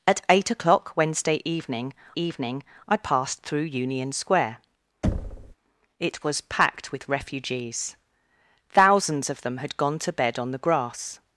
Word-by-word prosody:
At 195 +1 +4
eight 190 +4 +7
o'clock 175 -8 +3
Wednesday 155 -1 +2
evening 135 -6 -4 0.2
evening 140 -6 -4 0.2
I 210 +1 +3
passed 130 -9 -1
through 150 -1 -3
Union 130 +1 -3
Square. 140 - +1 1.4
It - - -3
was - - 0
packed - - +1
with 135 -1 -10
refugees. 125 -4 -4 0.7
Thousands 190 -8 +6
of 140 - -7
them 125 +1 -5
had 145 - -7
gone 150 +2 0
to 175 - -1
bed 120 -7 0
on 125 0 -4
the 135 -1 -7
grass. 160 -8 -1
145 Hz, 135 wpm, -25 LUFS, 130-165 Hz, 1.4 s, eight